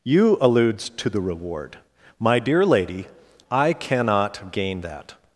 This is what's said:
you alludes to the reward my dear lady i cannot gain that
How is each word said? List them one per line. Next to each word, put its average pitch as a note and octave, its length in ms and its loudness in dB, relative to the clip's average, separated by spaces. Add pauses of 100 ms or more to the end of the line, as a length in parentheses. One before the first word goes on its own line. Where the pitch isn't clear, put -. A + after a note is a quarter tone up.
you F#3+ 380 4
alludes A#2 480 2
to - 200 -6
the G#2 120 -4
reward E2+ 560 -8 (420)
my A#2 200 2
dear D3 260 0
lady F#2 420 0 (420)
i C#3+ 240 0
cannot G#2 760 -2
gain F#2+ 300 -4
that E2 380 -14 (200)